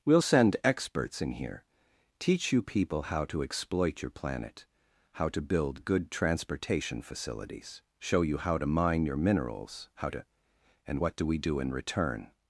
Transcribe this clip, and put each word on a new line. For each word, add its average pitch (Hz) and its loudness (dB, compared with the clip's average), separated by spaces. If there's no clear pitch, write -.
We'll 160 6
send 117 6
experts - -2
in 65 -2
here, 60 -10
teach - 2
you 123 4
people 78 0
how 76 -2
to 73 -4
exploit 87 -2
your 67 -6
planet, 62 -8
how 80 -2
to 82 -4
build 73 -2
good 92 0
transportation 80 -2
facilities, - -12
show 92 2
you 76 2
how 82 0
to 69 0
mine 82 2
your 71 -2
minerals, 69 0
how - -6
to," - -10
"And 69 -2
what 82 0
do 80 0
we 80 0
do 73 -2
in 65 -2
return?" 65 -4